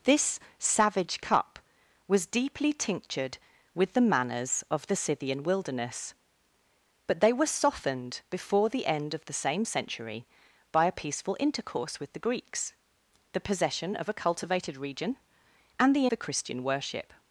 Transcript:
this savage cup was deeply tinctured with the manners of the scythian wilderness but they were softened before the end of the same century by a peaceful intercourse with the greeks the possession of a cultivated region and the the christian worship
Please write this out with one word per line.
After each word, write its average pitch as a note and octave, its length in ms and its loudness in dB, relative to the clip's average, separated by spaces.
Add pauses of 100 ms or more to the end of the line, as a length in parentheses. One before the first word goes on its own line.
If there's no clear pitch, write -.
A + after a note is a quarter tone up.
this - 360 4 (180)
savage - 640 2
cup - 400 2 (480)
was F#3 200 4
deeply C#4 460 0
tinctured - 640 -4 (380)
with F#3 200 2
the B3 120 6
manners B2 640 2
of D3+ 160 -2
the G3 80 0
scythian C#3 480 -2
wilderness C#3+ 720 -4 (920)
but E3+ 140 -2
they G#3+ 140 6
were D4 200 2
softened C3 680 -2 (100)
before G3+ 380 2
the B3 180 -2
end D3+ 260 0
of D#3+ 120 -8
the - 80 -12
same E3 320 0
century A2+ 600 -6 (460)
by D#3+ 140 6
a F#3 100 2
peaceful D#3+ 460 -4
intercourse - 580 -2
with C#3+ 140 -10
the - 100 -12
greeks - 520 -6 (580)
the F#3 80 -2
possession F3+ 560 -2
of D#3 100 -6
a D#3+ 100 -4
cultivated E3+ 600 -2
region C#3+ 400 -4 (640)
and C4+ 120 6
the C4+ 140 4
the A#3+ 100 2
christian - 460 -6
worship C3+ 500 -4 (180)